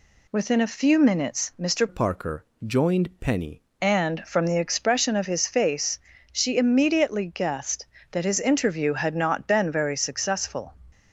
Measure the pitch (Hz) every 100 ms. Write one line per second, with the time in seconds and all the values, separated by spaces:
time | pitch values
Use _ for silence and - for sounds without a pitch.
0 | _ _ _ 214 196 233 226 - 269 311
1 | 269 175 139 - - - 175 - 226 -
2 | 104 90 82 78 _ _ 110 127 165 185
3 | 180 - 135 98 80 82 _ _ 196 202
4 | 160 160 - 175 170 170 170 - 220 247
5 | - 208 185 175 - 247 185 147 - -
6 | _ - _ - 254 247 247 254 294 320
7 | 302 208 185 - 175 135 - - - -
8 | - 175 180 202 240 285 233 160 147 139
9 | 156 160 160 - - 214 175 151 147 143
10 | - - - 190 - 139 92 - - _
11 | _